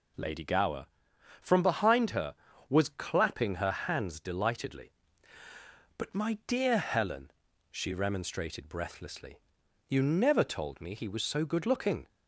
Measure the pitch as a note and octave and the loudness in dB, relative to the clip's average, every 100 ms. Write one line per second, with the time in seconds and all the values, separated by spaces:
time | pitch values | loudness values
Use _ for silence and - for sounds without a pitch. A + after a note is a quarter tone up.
0 | _ - D#2+ D#2 D#2 F#2 G2 C#2 - _ | _ -8 -6 -6 0 2 2 -2 -10 _
1 | _ _ - - - F#3 F3+ E3 G#3 A#3+ | _ _ -20 -20 2 4 4 4 4 4
2 | A#3 G2+ D2 - _ - - C#3+ D3+ - | 2 0 -4 -10 _ -20 4 4 4 -4
3 | - E3+ G#3 - A2 F2 F#2+ - - D#3 | 0 2 2 2 0 2 0 0 -2 -2
4 | G2 D#2 F#2 F2+ G#2+ A#2 - C#2+ - _ | -2 -6 -6 0 0 -2 -8 -10 -16 _
5 | _ _ - - - - - - _ - | _ _ -20 -20 -20 -20 -20 -20 _ -10
6 | - F#3+ A3 G#3+ - A#3+ C4 A3+ - A2+ | -6 -2 -2 -4 -2 0 4 2 2 0
7 | G2+ C2+ C2 _ _ _ _ - G2 F2+ | 0 -4 -10 _ _ _ _ -6 -4 0
8 | G2+ G2 F2 - E2 - D2 F2 E2+ - | 0 0 -4 -4 -6 -8 -8 -6 -6 -8
9 | E2 - C2+ C#2+ _ _ _ _ _ C3+ | -14 -12 -16 -18 _ _ _ _ _ 2
10 | C3+ E3+ C4 C#4 D3+ - D2+ C#2 E2+ G#2 | 2 4 4 4 2 -2 -6 -6 -10 -6
11 | G#2 A2 - D3 D#3 E3 G#3+ B3+ - A2+ | -6 -4 -2 -2 0 -2 0 0 0 -2
12 | - _ | -6 _